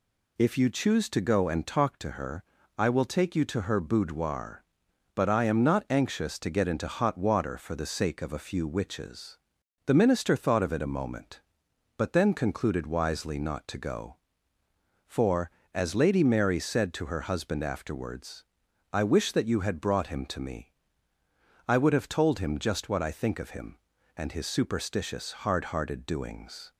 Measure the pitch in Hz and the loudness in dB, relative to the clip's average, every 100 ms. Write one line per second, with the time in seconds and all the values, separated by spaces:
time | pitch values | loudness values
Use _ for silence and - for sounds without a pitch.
0 | _ _ _ - 117 - 127 - 208 220 | _ _ _ 0 2 4 0 2 2 2
1 | 202 117 95 104 90 82 - - 143 _ | 2 -2 2 2 2 0 -2 0 0 _
2 | 76 64 65 80 _ _ _ - 113 123 | -10 -8 -8 -8 _ _ _ 0 2 2
3 | 127 - 180 160 131 123 95 104 76 110 | 2 0 0 0 0 -2 0 -2 2 2
4 | 87 76 80 69 57 55 _ _ _ _ | 2 -2 -4 -4 -8 -16 _ _ _ _
5 | _ - 95 107 113 110 127 202 - 139 | _ 0 2 4 4 4 4 4 2 0
6 | 127 - 76 - 92 87 90 82 71 - | 2 -2 -6 -4 -2 0 0 0 -4 -2
7 | 113 90 98 104 73 62 - 78 76 - | -2 0 2 2 0 -8 -10 -8 -6 -2
8 | 92 - 71 73 - 90 80 85 - - | -2 -2 -8 -8 -4 -4 -2 -2 -4 -8
9 | 50 - - - _ _ _ _ - 139 | -12 -14 -18 -20 _ _ _ _ 4 6
10 | 240 247 - 143 - 113 90 78 71 67 | 6 4 2 0 2 2 2 0 -2 -4
11 | 64 58 - - _ _ _ _ _ - | -6 -8 -14 -20 _ _ _ _ _ -4
12 | 110 170 202 185 113 - 113 90 76 82 | 2 4 4 2 -2 2 0 0 0 0
13 | 82 78 78 71 76 73 - 69 71 58 | 0 -2 -4 -4 -4 -6 -10 -10 -8 -8
14 | 57 - _ _ _ _ _ _ _ _ | -10 -18 _ _ _ _ _ _ _ _
15 | _ - 107 87 85 _ _ 92 90 95 | _ 2 4 2 -2 _ _ -2 0 4
16 | 170 190 139 113 98 87 - 123 98 - | 4 6 4 6 4 2 0 0 0 -4
17 | 80 82 73 92 - 76 73 67 - 67 | -6 -6 -2 -4 -2 -4 -4 -6 -8 -8
18 | 64 64 - - _ _ _ _ _ 101 | -8 -10 -14 -20 _ _ _ _ _ 0
19 | 104 175 - 175 113 117 101 82 101 98 | 4 4 4 -2 0 0 0 -2 0 0
20 | 85 73 65 - 65 58 - _ _ _ | -2 -6 -6 -8 -8 -10 -14 _ _ _
21 | _ _ _ _ _ _ - 123 147 143 | _ _ _ _ _ _ 0 4 4 2
22 | - - 160 127 85 76 113 95 - 98 | 0 2 2 2 -2 -2 -2 -4 -2 -2
23 | 78 - 113 - - - 57 - _ _ | -2 -2 -4 -4 -8 -10 -12 -18 _ _
24 | _ - 73 82 - - 123 82 - 107 | _ -8 -6 -6 -4 -2 -2 -2 -4 -4
25 | - - - - 107 90 - 80 73 69 | -4 -8 -10 -6 0 0 0 -4 -4 -6
26 | 62 78 60 55 - - - | -4 -4 -4 -10 -16 -18 -18